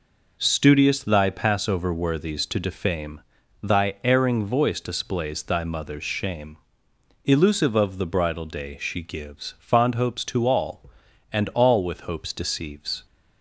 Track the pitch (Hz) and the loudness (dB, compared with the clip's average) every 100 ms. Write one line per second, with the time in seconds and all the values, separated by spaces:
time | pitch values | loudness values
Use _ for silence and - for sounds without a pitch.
0 | _ _ _ _ - - 139 139 139 139 | _ _ _ _ -4 4 6 8 6 2
1 | - 104 98 - 113 101 - 92 90 82 | 2 4 4 0 0 0 0 -2 0 -2
2 | 85 80 78 76 - 104 90 - 95 82 | -2 -2 -4 -6 -4 -4 -4 -4 -4 -4
3 | 76 76 _ _ _ _ 104 101 101 - | -8 -12 _ _ _ _ 2 2 2 -2
4 | 123 131 127 120 104 127 135 85 - - | 2 2 4 0 0 0 0 -2 -6 -8
5 | - 92 78 78 - 87 85 80 76 73 | -4 -4 -4 -8 -2 -2 -2 -6 -6 -8
6 | - - 95 82 76 76 _ _ _ _ | -8 -6 -6 -6 -12 -18 _ _ _ _
7 | _ _ - 139 196 202 139 110 101 92 | _ _ 2 4 4 4 2 2 0 -2
8 | 87 92 85 80 80 78 71 71 - 87 | -2 0 0 -2 -8 -8 -10 -8 -8 -8
9 | 82 80 73 73 - - _ 120 120 117 | -8 -10 -10 -12 -16 -16 _ 2 2 0
10 | 123 - - 123 120 123 78 - - - | -2 -4 -4 0 2 0 -2 -8 -18 -20
11 | _ _ _ 107 101 120 127 117 87 82 | _ _ _ -2 -2 4 4 4 0 -6
12 | - 82 - - 85 - 78 73 - - | -6 -8 -8 -6 -6 -6 -8 -10 -12 -12
13 | _ _ _ _ | _ _ _ _